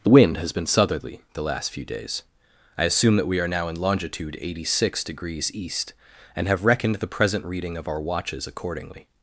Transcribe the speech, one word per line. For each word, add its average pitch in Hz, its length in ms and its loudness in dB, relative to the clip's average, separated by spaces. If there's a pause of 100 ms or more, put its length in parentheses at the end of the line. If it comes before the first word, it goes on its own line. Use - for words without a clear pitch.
The 101 60 4
wind 104 300 10
has 85 160 -4
been 85 140 -4
southerly 87 560 0 (100)
the 76 100 -6
last 73 300 -6
few 69 100 -10
days. 57 400 -8 (540)
I - 80 0
assume 104 320 4
that 80 100 2
we 90 140 0
are 87 80 -2
now 87 180 -2
in 85 80 -6
longitude 87 640 -2
eighty 82 420 -4
six 104 200 -2
degrees 80 500 -6
east., - 400 -8 (440)
and 90 100 -2
have 95 160 0
reckoned 117 340 4
the 101 100 -4
present 104 380 0
reading 87 320 -6
of 82 120 -6
our 78 100 -2
watches 82 480 -4
accordingly. - 640 -10 (140)